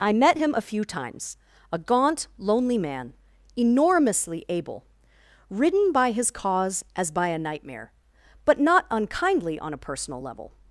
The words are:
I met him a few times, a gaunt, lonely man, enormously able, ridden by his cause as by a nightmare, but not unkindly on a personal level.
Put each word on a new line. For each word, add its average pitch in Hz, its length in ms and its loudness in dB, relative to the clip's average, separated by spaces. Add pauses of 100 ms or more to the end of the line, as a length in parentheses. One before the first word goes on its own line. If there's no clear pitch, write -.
I 208 100 2
met 277 260 4
him 302 160 0
a 226 60 0
few 214 240 -4
times, - 520 -10 (360)
a 170 40 -4
gaunt, 254 520 0 (100)
lonely 233 400 0
man, 135 360 -6 (420)
enormously 240 920 2
able, 165 360 -6 (680)
ridden 349 400 2
by 254 220 2
his 226 180 -2
cause 190 540 -2 (100)
as 180 160 -2
by 175 180 -2
a 165 80 -2
nightmare, 147 540 -8 (540)
but 285 160 4
not 339 320 6
unkindly 220 680 0
on 151 140 -8
a 139 40 -8
personal 131 460 -10
level. 123 320 -12 (180)